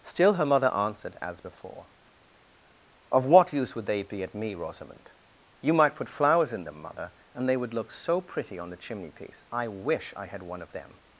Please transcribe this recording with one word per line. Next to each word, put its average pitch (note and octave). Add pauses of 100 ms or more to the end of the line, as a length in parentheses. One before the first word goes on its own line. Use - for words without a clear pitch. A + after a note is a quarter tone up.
Still G3
her D#3+
mother C3+
answered G#2
as F2
before: - (1200)
'Of B2+
what E3
use C3+
would G#2+
they G#2
be G2
at F#2
me, G#2
Rosamond?' E2 (500)
'You D3
might D3+
put -
flowers D3
in F#2+
them, D2+
mother, E2 (240)
and B2+
they C3
would A#2+
look A2+
so F3
pretty B2+
on F2
the F2+
chimney F#2+
piece. -
I A#2+
wish G#2+
I G2
had F#2
one F2
of -
them.' - (220)